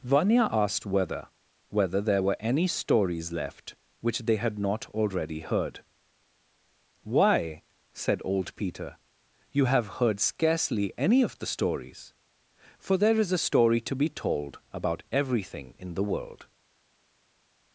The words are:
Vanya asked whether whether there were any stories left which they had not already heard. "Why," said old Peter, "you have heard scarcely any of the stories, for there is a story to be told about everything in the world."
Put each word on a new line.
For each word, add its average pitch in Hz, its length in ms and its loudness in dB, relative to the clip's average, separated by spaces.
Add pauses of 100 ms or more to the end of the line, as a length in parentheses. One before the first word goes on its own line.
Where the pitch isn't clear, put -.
Vanya 190 480 4
asked 104 360 0
whether 87 400 0 (440)
whether 98 300 2
there 101 220 2
were 95 160 0
any 135 280 0
stories 87 680 0
left 73 420 -8 (240)
which 117 200 -2
they 113 180 2
had 107 200 -2
not 101 340 -2
already 87 500 -2
heard. 85 400 -2 (1200)
"Why," 107 600 0 (300)
said - 300 0
old 95 320 -2
Peter, 87 400 -6 (560)
"you 139 140 2
have 123 340 0
heard 110 220 2
scarcely 117 760 0
any 196 240 4
of 220 180 -2
the - 80 -6
stories, 78 680 -4 (640)
for - 200 -2
there 220 220 4
is 185 140 0
a - 140 -2
story 117 340 4
to 131 160 -6
be 139 120 0
told 73 520 -4 (120)
about 90 380 -4
everything 113 680 -4
in 90 160 -8
the 98 100 -2
world." 78 400 -6 (1300)